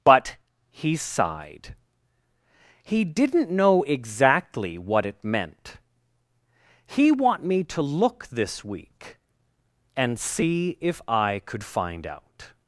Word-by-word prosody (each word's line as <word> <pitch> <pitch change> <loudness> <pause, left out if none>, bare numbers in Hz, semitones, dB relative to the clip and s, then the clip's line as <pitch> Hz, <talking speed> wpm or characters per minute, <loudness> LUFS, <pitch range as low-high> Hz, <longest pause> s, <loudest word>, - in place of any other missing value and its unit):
"But 130 -1 +7 0.3
he 155 +5 -2
sighed 80 - -4 1.1
he 220 +1 0
didn't 285 - +1
know 190 0 +5
exactly 125 - +1
what 105 +4 0
it 100 0 -9
meant. 105 -8 -5 1.1
He 290 +4 +4
want 255 - +2
me 185 +2 +1
to 160 - -4
look 175 - 0
this 110 -5 -4
week 100 -3 -14 0.8
and 120 -3 -1
see 170 +1 -1
if 170 -1 -2
I 105 -3 +1
could 110 -2 -10
find 85 -4 -5
out." - - -16
135 Hz, 115 wpm, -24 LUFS, -, 1.1 s, But